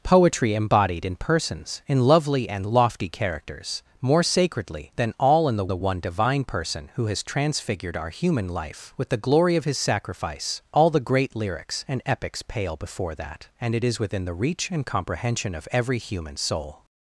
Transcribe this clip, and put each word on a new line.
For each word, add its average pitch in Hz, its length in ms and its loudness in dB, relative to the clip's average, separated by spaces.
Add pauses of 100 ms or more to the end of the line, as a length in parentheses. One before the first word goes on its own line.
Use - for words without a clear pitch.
Poetry 165 520 6
embodied 101 500 2
in 92 100 -4
persons, - 720 -4
in 131 220 4
lovely 143 420 4
and 98 160 -6
lofty 113 420 2
characters, - 760 -8 (180)
more 147 220 4
sacredly 107 720 0
than 113 240 0
all 151 280 6
in 117 100 2
the 95 140 -2
the 92 140 -2
One 95 180 0
Divine 110 440 0
Person 82 520 -6
who 120 100 0
has 104 160 -2
transfigured 117 760 -2
our 82 140 -4
human 147 360 0
life 85 520 -8
with 135 100 -4
the 113 140 -2
glory 170 340 4
of 160 80 0
His 143 140 -2
sacrifice, - 840 -4 (140)
all 156 160 8
the 151 100 2
great 131 340 0
lyrics 95 540 -6
and 131 160 -4
epics - 380 -4
pale 90 340 -4
before 82 380 -6
that, 76 340 -12 (100)
and 117 160 -2
it 117 100 0
is 120 140 0
within 98 280 -2
the 87 80 -4
reach 127 360 -4
and 156 140 -2
comprehension 98 680 -2
of 78 180 -10
every 123 260 0
human 80 380 -8
soul. - 460 -6 (240)